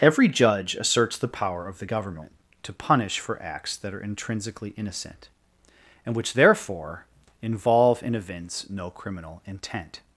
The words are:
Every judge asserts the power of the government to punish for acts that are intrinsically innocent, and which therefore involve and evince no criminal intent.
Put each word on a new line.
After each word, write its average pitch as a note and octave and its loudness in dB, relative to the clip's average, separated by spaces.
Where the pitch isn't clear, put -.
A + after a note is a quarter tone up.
Every D#3 6
judge G#2 2
asserts - 0
the B2+ -2
power F2+ -4
of F#2+ -12
the - -10
government G2 -6
to - -12
punish A#2 2
for - -6
acts D2+ -8
that G2 -8
are G2+ -10
intrinsically G#2 -6
innocent, - -10
and A#2 -4
which A2+ -4
therefore F#2 4
involve A#2 4
and A#2+ -2
evince F2+ -8
no F#2 -6
criminal E2+ -12
intent. F#2 -12